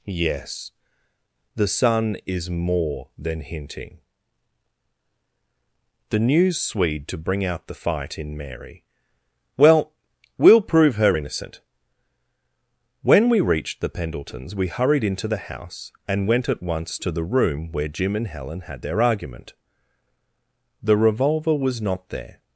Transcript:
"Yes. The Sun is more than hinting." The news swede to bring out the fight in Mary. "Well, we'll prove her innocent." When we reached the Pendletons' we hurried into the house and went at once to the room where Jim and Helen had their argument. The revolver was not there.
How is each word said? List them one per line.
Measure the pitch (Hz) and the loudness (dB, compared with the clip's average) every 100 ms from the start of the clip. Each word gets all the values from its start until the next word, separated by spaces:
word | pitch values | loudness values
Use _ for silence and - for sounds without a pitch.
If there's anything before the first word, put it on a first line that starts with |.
"Yes. | - 87 80 69 69 - - _ _ _ _ _ _ _ _ | -6 -2 -2 -2 -8 -14 -16 _ _ _ _ _ _ _ _
The | - 104 | -2 -2
Sun | - 120 113 110 104 | 2 2 2 -2 -4
is | - 92 85 | -4 -6 -4
more | 85 87 90 80 69 65 - | -4 0 0 0 -4 -10 -8
than | 80 80 | -6 -6
hinting." | 76 80 71 - 62 - _ _ _ _ _ _ _ _ _ _ _ _ _ _ _ _ _ _ _ _ _ | -8 -10 -10 -12 -14 -18 _ _ _ _ _ _ _ _ _ _ _ _ _ _ _ _ _ _ _ _ _
The | 107 | 0
news | 117 151 185 170 | 2 4 2 0
swede | - 107 87 76 71 | -6 0 0 0 -6
to | 82 | -6
bring | 87 98 | -2 -2
out | 95 85 - | -2 -4 -8
the | |
fight | 82 92 78 71 - | -6 -4 -4 -6 -8
in | 76 76 | -8 -8
Mary. | 71 62 65 - _ _ _ _ _ _ _ - | -10 -12 -14 -18 _ _ _ _ _ _ _ 6
"Well, | 147 160 - _ _ _ _ - | 6 6 2 _ _ _ _ 6
we'll | 156 226 | 8 8
prove | - 160 156 | 6 4 4
her | 107 107 | 4 2
innocent." | 82 71 - - - _ _ _ _ _ _ _ _ _ _ _ _ _ _ | 2 -4 -10 -12 -16 _ _ _ _ _ _ _ _ _ _ _ _ _ _
When | 120 180 240 | 4 6 6
we | 233 | 4
reached | 107 80 - - | 4 2 0 -6
the | 82 | -6
Pendletons' | - 82 76 69 64 76 | -4 -4 -4 -8 -10 -8
we | 98 92 | -4 -4
hurried | - 131 147 | 0 2 2
into | 104 95 107 | 2 -2 -2
the | 104 | -4
house | - 64 90 - - _ - | -6 -12 -12 -16 -18 _ -4
and | 101 98 | 0 2
went | 123 127 | 0 0
at | - | -4
once | 87 82 80 - | -2 -4 -4 -6
to | 92 | -4
the | 82 | -2
room | 82 127 98 71 82 | 0 2 2 0 -4
where | 78 76 | -4 -4
Jim | 76 95 | -2 -2
and | 107 113 | -2 -4
Helen | 78 67 87 | -8 -8 -10
had | - 65 | -10 -10
their | 73 87 | -4 0
argument. | 120 107 69 58 - _ _ _ _ _ _ _ _ _ _ _ _ _ | 0 0 -6 -12 -18 _ _ _ _ _ _ _ _ _ _ _ _ _
The | 104 107 | 2 4
revolver | 110 107 139 156 160 | 4 4 0 2 0
was | 147 131 120 | 0 0 -2
not | 104 92 _ | -2 -4 _
there. | 64 60 - _ | -10 -10 -18 _